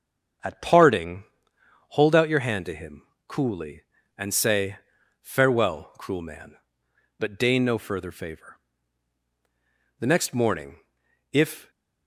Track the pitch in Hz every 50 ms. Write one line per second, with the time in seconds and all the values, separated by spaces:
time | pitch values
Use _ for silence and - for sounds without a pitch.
0 | _ _ _ _ _ _ _ _ - 95 - _ - - 175 170 170 147 113 90
1 | 82 85 87 95 - _ _ _ _ _ _ _ _ _ _ _ _ _ - -
2 | 147 156 160 165 165 156 156 143 120 127 110 98 85 87 80 78 82 76 76 71
3 | _ _ _ _ _ - - - 139 123 101 85 80 76 73 82 _ _ _ _
4 | _ _ _ - 101 101 98 - - 117 107 101 98 95 98 - _ _ _ _
5 | _ _ _ _ _ - - - 131 135 123 117 110 92 80 73 78 - _ -
6 | - - 98 90 85 80 76 76 - 71 - _ _ _ _ _ _ _ _ _
7 | _ _ _ _ 110 104 101 - 123 123 127 131 127 123 117 107 - - 101 92
8 | 90 90 - - 92 82 80 - - - - _ _ _ _ _ _ _ _ _
9 | _ _ _ _ _ _ _ _ _ _ _ _ _ _ _ _ _ _ _ _
10 | 117 123 160 175 - - - 120 117 110 92 78 71 69 - - _ _ _ _
11 | _ _ _ _ _ _ - 139 156 147 - - - _ _ _ _ _ _ _
12 | _